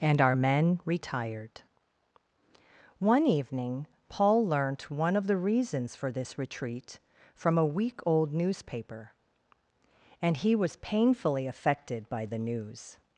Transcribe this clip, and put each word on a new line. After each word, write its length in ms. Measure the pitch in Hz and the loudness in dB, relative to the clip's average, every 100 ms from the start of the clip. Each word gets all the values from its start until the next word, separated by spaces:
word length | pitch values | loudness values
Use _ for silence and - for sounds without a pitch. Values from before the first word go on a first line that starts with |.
And 180 | 151 143 | 4 4
our 160 | 131 | 4
men 460 | 131 131 139 170 175 | 4 2 4 2 0
retired. 760 | - 170 - 127 113 110 110 - _ _ _ _ _ _ _ _ _ _ _ - - _ | -2 -4 -4 -6 -4 -8 -12 -20 _ _ _ _ _ _ _ _ _ _ _ -20 -20 _
One 280 | 202 269 311 | 2 4 4
evening, 600 | 151 131 131 123 127 147 _ _ | 2 0 -6 -4 -6 -8 _ _
Paul 400 | - 202 226 214 | 2 4 4 2
learnt 420 | 147 135 139 - | 0 0 -4 -6
one 280 | 143 165 196 | -2 0 0
of 100 | 196 | 0
the 100 | 196 | 0
reasons 600 | 185 233 247 139 120 - | 2 0 0 -4 -4 -6
for 140 | 135 | -6
this 280 | 123 123 - | -4 -8 -8
retreat 640 | 131 - 123 120 - - _ _ - | -8 -6 -8 -8 -12 -20 _ _ -20
from 240 | _ 170 165 | _ 0 2
a 60 | |
week 340 | 156 156 233 - 170 | 2 0 -4 -4 0
old 260 | 160 156 | 2 2
newspaper; 800 | 156 180 196 - 120 - 113 110 _ _ _ _ _ _ _ _ _ _ _ | 0 -2 -4 -8 -10 -10 -16 -16 _ _ _ _ _ _ _ _ _ _ _
and 160 | 170 143 | 0 2
he 180 | 214 | 2
was 220 | 226 180 - | 2 0 -4
painfully 680 | - 214 233 247 165 139 131 | -4 2 4 4 0 -2 -4
affected 640 | - 156 143 - 117 110 | -2 0 0 -4 -8 -6
by 160 | 117 | -6
the 140 | 110 113 | -4 -4
news. 600 | 113 117 107 113 - - _ | -2 -4 -6 -14 -20 -20 _